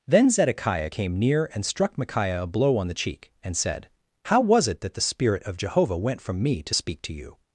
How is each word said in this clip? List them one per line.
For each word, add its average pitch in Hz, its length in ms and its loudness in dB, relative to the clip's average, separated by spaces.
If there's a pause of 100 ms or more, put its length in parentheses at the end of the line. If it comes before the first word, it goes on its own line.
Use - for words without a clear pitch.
Then 220 240 6
Zedekiah 107 580 0
came 92 320 -2
near 147 340 2
and 104 120 -4
struck - 340 -2
Micaiah 95 440 -2
a 90 40 -4
blow 120 300 2
on 92 100 -2
the 87 80 -6
cheek - 380 -8 (100)
and 90 140 -6
said, - 320 -4 (380)
"How 226 120 4
was 214 300 4
it 87 100 -4
that - 140 -8
the - 80 -10
spirit 107 420 0
of 92 140 -8
Jehovah 98 400 0
went 110 240 -2
from 92 200 -6
me 117 220 0
to - 120 -4
speak - 300 -4
to - 120 -10
you?" 73 240 -14 (160)